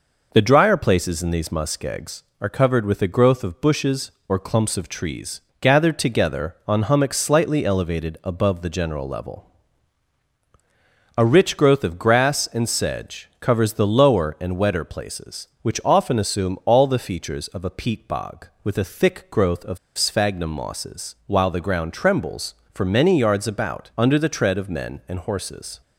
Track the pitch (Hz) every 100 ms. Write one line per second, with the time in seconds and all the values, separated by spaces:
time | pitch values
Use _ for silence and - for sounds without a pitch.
0 | _ _ _ 110 104 139 202 185 - 92
1 | - 82 87 85 82 80 76 - 71 50
2 | 82 - _ _ 101 - 131 123 104 101
3 | 95 117 123 131 98 85 151 147 139 135
4 | - _ - 95 - 113 110 - 80 -
5 | 87 60 - - _ _ 127 143 165 151
6 | 139 113 85 67 78 _ - 107 107 143
7 | 139 - - 151 - 151 101 95 85 82
8 | 80 78 95 87 101 87 87 90 82 76
9 | 67 58 60 - _ _ _ _ _ _
10 | _ _ _ _ _ _ _ _ _ _
11 | _ - 117 160 190 - 143 139 90 85
12 | 113 120 135 143 - 117 117 - 82 60
13 | 57 - - _ - 113 110 - 104 113
14 | 143 104 78 76 90 90 101 87 73 -
15 | 55 - - - - _ 120 - 135 175
16 | - 120 98 104 92 92 - 120 139 127
17 | - 87 - 73 - 95 92 - 127 110
18 | _ 67 50 - - _ 107 101 95 -
19 | 185 - _ - 92 87 - - _ -
20 | - - 104 90 82 76 52 53 - -
21 | - - - 95 92 85 92 90 82 -
22 | 185 185 78 - - _ _ - 92 107
23 | 175 175 110 101 113 101 101 58 - -
24 | 123 147 156 - 107 95 101 80 60 65
25 | - 90 - 98 - - - - _